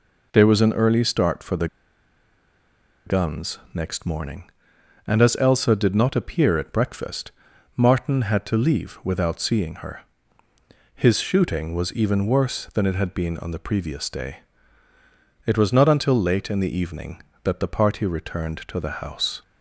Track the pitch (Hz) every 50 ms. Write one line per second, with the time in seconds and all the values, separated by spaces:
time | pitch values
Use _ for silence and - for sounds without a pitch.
0 | _ _ _ _ _ _ - 110 107 110 110 101 113 110 - - 113 113 113 117
1 | 120 - - - 95 85 76 - - - 98 80 85 82 _ _ _ _ _ _
2 | _ _ _ _ _ _ _ _ _ _ _ _ _ _ _ _ _ _ _ _
3 | _ - 95 95 90 78 76 76 85 - - - - - - 85 80 - - -
4 | - 92 80 78 78 69 69 85 85 - _ _ _ _ _ _ _ _ _ _
5 | _ - 107 110 120 120 - - 131 131 131 - - 127 110 101 107 95 95 104
6 | 117 131 - 123 - - - 170 156 110 85 78 71 - - 110 123 - - -
7 | - - - - - - _ _ _ _ _ _ _ _ _ - 120 120 131 127
8 | - - 139 131 117 98 110 98 - - 110 110 120 160 147 90 82 - - -
9 | - 92 92 90 87 85 80 - - - 117 107 90 80 85 - - 76 - -
10 | - _ _ _ _ _ _ _ _ _ _ _ _ _ - _ _ _ _ -
11 | - 127 107 - - - - 196 180 - 90 76 78 80 85 87 90 - - 113
12 | 110 98 101 98 98 107 127 139 135 123 - - - - _ 110 98 98 92 90
13 | 98 90 - - 87 85 85 - - 85 82 82 _ - 110 101 87 82 69 71
14 | - - - 69 64 67 67 - _ _ _ _ _ _ _ _ _ _ _ _
15 | _ _ _ _ _ _ _ _ _ - 107 107 107 98 120 127 143 156 151 143
16 | - 143 127 117 92 90 90 98 - - 107 98 95 85 69 92 90 85 85 73
17 | - - - - - _ _ _ _ 95 87 - 95 90 - - 107 104 - -
18 | 110 95 85 80 - - - 87 80 80 80 - - - - 90 78 69 65 -
19 | - 73 73 - - - - - _ _ _ _